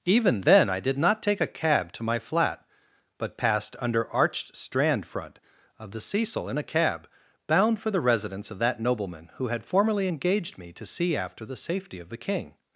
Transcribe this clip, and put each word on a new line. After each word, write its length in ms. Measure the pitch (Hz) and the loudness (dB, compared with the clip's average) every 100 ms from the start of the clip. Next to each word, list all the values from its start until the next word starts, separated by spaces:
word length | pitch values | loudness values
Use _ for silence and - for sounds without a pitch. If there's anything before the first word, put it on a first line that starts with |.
Even 360 | - 226 220 107 | 4 4 4 2
then 280 | 117 190 110 | 6 6 6
I 100 | 95 | 0
did 180 | 117 135 | -2 2
not 240 | 165 214 | 2 2
take 180 | - 202 | 0 0
a 80 | 147 | -2
cab 440 | - 160 131 85 | -2 2 2 0
to 100 | - | -4
my 140 | 113 117 | -2 -2
flat, 480 | - 165 127 82 _ _ _ _ _ _ | 0 0 0 -2 _ _ _ _ _ _
but 200 | 110 - | -6 0
passed 380 | 117 107 - - | 2 2 -2 -6
under 300 | 120 113 113 | -2 0 0
arched 480 | 123 165 - - | 2 2 0 -10
Strand 500 | - - 131 156 123 | -12 -4 0 2 0
front 340 | 90 101 80 - _ _ _ _ | -2 -8 -8 -18 _ _ _ _
of 140 | 104 | -10
the 80 | 107 | -10
'Cecil' 480 | - 208 226 - 92 | -4 -2 -2 -4 -4
in 100 | 135 | -6
a 60 | |
cab, 440 | - 160 151 82 - _ _ _ - | -2 0 0 -2 -12 _ _ _ 0
bound 320 | 165 220 220 | 2 4 0
for 120 | - | 0
the 80 | 180 | 2
residence 500 | 123 113 104 95 - | 4 2 0 -6 -8
of 80 | 95 | 0
that 200 | 117 117 | 0 2
nobleman 520 | 117 120 95 80 82 | 0 0 -2 -6 -14
who 120 | - 123 | -6 -4
had 180 | 117 | -4
formerly 420 | - 185 220 208 | 0 2 2 2
engaged 540 | 190 156 175 202 170 - | -2 0 0 0 -4 -12
me 140 | 87 | -14
to 120 | 87 | -10
see 320 | 107 - 180 127 | -8 -2 0 0
after 300 | 92 - 110 | -2 -8 -8
the 100 | 131 | -8
safety 420 | - 185 - 90 | -4 -4 -6 -12
of 100 | 87 | -10
the 60 | 113 | -8
King. 400 | - 190 78 - _ | -4 -4 -4 -16 _